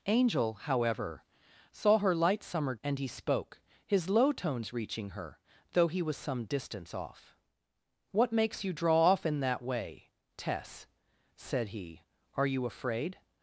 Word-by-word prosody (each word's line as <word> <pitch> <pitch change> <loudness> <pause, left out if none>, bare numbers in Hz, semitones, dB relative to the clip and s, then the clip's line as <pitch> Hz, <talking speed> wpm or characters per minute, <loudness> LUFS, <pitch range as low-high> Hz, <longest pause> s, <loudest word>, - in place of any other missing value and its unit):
Angel, 215 - +4
however, 115 - -1 0.5
saw 215 +1 +5
her 195 -3 +3
light 175 +6 +3
summer 145 -7 -2
and 145 -1 -1
he 135 -1 -3
spoke; - - -3 0.3
his 190 -3 +1
low 245 +8 +6
tones 135 - -3
reaching 110 -3 -4
her, - - -10 0.3
though 170 -1 +5
he 180 +2 -2
was 155 -3 -2
some 125 -4 -4
distance 105 -8 -5
off. - - -9 0.8
"What 230 +3 +4
makes 220 -2 +1
you 185 -2 -1
draw 160 0 +4
off 185 +3 +6
in 150 -2 +1
that 130 -1 0
way, 120 -2 -5 0.3
Tess?" - - -5 0.5
said 120 -4 -2
he. 90 -6 -10 0.3
"Are 140 - +2
you 135 -2 0
afraid?" 125 +8 -3
145 Hz, 150 wpm, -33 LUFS, 120-185 Hz, 0.8 s, low